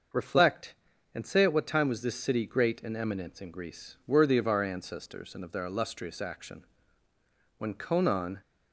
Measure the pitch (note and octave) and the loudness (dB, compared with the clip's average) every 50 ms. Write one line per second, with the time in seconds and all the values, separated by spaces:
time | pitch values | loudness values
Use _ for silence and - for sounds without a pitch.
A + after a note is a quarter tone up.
0 | _ _ - B2+ - - - - F3 D#3 - - - - - _ _ _ _ _ | _ _ -4 -4 -4 2 6 6 6 6 6 0 -18 -20 -20 _ _ _ _ _
1 | _ _ _ A#2+ A2 - - F#3+ G3 F#3 D3+ D#3 C#3+ - - D#3 D3 C#3 A#2+ G#2 | _ _ _ -10 -10 2 4 4 4 6 4 0 -2 0 0 2 2 2 0 0
2 | A2+ B2 A2 - - - B2+ A#2+ A2 - - C3 A#2+ A#2 A2+ - - A2+ A2 A2 | -2 -4 -4 -2 -2 0 0 0 -2 0 2 2 2 2 0 -4 -8 -8 -6 -4
3 | A2+ A2 G2+ F#2+ F2+ E2+ - - G2 F2 E2 F#2 F2 E2 - - - - - _ | -4 -4 -4 -4 -8 -10 -12 -14 -14 -12 -10 -10 -10 -10 -12 -14 -18 -20 -20 _
4 | _ - C3 D3+ D#3 C#3 C3 A#2+ G#2 A2+ G#2+ G2+ G2+ G2 F#2 F2+ - - F2+ E2 | _ 2 4 4 6 6 6 4 4 4 2 2 2 0 -4 -6 -8 -10 -10 -12
5 | - - - F#2 - - - F#2+ F#2 F2 - G2 F2+ F2+ F#2+ A2 A2 - - - | -12 -12 -14 -14 -14 -12 -12 -12 -12 -8 -6 -6 -6 -4 -4 -4 -4 -4 -6 -10
6 | - E2+ - - G2+ F2+ D#2+ _ - - - - - _ _ _ _ _ _ _ | -10 -10 -8 -8 -8 -8 -8 _ -14 -16 -16 -16 -18 _ _ _ _ _ _ _
7 | _ _ _ _ _ _ _ _ _ _ _ _ - A2 G2+ - - - E3 F3 | _ _ _ _ _ _ _ _ _ _ _ _ -6 -6 -6 -8 -4 -2 0 2
8 | F#3 C#3+ G2+ F#2 F2 F2 G2 G2 _ _ _ _ _ _ | 2 2 2 0 -2 -6 -8 -10 _ _ _ _ _ _